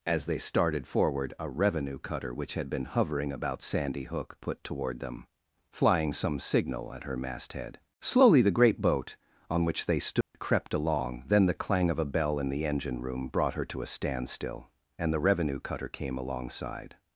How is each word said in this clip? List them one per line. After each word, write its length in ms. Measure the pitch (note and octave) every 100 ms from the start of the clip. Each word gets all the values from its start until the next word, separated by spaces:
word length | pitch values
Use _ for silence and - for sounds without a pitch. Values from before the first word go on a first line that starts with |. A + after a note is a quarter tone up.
As 200 | - E2
they 140 | D2 D2+
started 480 | - A2 E2+ D2+ C2
forward 480 | A#2 E2 C#2 C2+ -
a 100 | D#2
revenue 500 | C2+ G2+ E2 C#2 C2+
cutter 340 | - D#2 C2+
which 220 | A#1+ C#2+
had 140 | - C#2
been 160 | C#2+
hovering 460 | C2+ A#2 F2 D2 C#2+
about 300 | C2 C#2 C2
Sandy 420 | - F2 C#2+ C2+
Hook 340 | C2+ D#2+ C2+ -
put 220 | - -
toward 360 | - C#2+ C2+ B1
them, 260 | B1+ A#1+ - _ _ _ _
flying 400 | - A#2+ F2 D#2
some 280 | D2 E2+ C#2+
signal 540 | - B2 D2+ A#1+ A1+
at 100 | B1+
her 140 | C#2 B1+
masthead. 640 | B1+ B1 - C2+ A1+ - _ _
Slowly 400 | - - B3 D3
the 160 | G2+ F2+
great 240 | A#2+ -
boat 340 | F#2 C#2+ - - _ _ _
on 140 | E2+
which 220 | E2 -
they 140 | - D#2+
stood 400 | - - - _
crept 340 | - G#2+ -
along, 520 | D#2 D2+ D2+ B1 B1 C2
then 180 | G#2
the 80 | F#2
clang 380 | - - F#2+ F2
of 80 | D2
a 60 |
bell 340 | D2 E2 D2+ D2
in 100 | C#2
the 160 | C#2
engine 360 | D2+ C#2+ C2 B1
room 260 | B1+ B1+ C2
brought 260 | F2+ D2
her 120 | D#2
to 160 | C2+ C2+
a 40 | A#1
standstill, 840 | - D#2+ C2 B1 - B1+ A1+ - _ _ -
and 160 | E2+
the 60 | D#2+
revenue 400 | F2 F2 D#2 C2+
cutter 300 | - C2+ C2+
came 280 | - C#2 C2
alongside. 760 | B1+ B1+ B1 - A#1+ G#1+ A1 - _